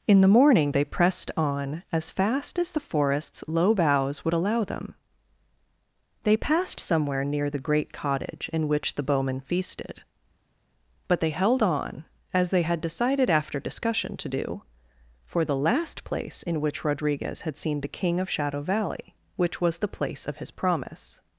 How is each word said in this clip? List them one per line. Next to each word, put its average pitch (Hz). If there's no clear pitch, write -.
In 196
the 190
morning 208
they 139
pressed -
on 143
as 160
fast 226
as 349
the -
forest's 143
low 170
boughs 143
would 165
allow 208
them. -
They 214
passed 330
somewhere 143
near 143
the 143
great 151
cottage -
in 160
which 147
the 143
bowmen 135
feasted; -
but 180
they 160
held 202
on, 160
as 180
they 180
had 165
decided 247
after 240
discussion -
to -
do, 175
for 170
the 147
last 208
place -
in 165
which 151
Rodriguez 147
had 156
seen 147
the 139
King 175
of 185
Shadow 147
Valley, 185
which 175
was 170
the -
place -
of 143
his -
promise. -